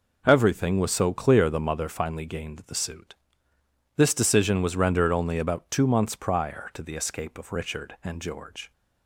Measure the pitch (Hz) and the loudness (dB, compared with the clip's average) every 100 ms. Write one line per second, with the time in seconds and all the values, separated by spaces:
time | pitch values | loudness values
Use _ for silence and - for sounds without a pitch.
0 | _ _ - 139 110 87 90 95 87 - | _ _ 4 6 6 2 0 0 0 2
1 | 90 87 - 127 80 80 78 78 78 - | 0 2 4 6 4 0 -2 -2 -6 -4
2 | 80 80 80 80 78 76 - - - 64 | -6 -4 -8 -10 -10 -14 -12 -8 -8 -10
3 | _ - _ _ _ _ _ _ _ - | _ -20 _ _ _ _ _ _ _ 2
4 | 147 - 117 110 98 95 90 90 92 90 | 2 2 2 4 2 0 0 0 2 2
5 | 85 85 85 82 82 85 _ - 135 117 | 2 2 -2 -2 -4 -6 _ 0 2 2
6 | 104 - - 87 76 - - - 80 78 | 0 -4 -2 -2 -2 -10 -14 -14 -12 -8
7 | - - 78 - - 90 - - 73 - | -8 -8 -12 -14 -8 -8 -6 -10 -12 -12
8 | 90 85 85 - - - - _ _ _ | -10 -8 -10 -10 -14 -18 -18 _ _ _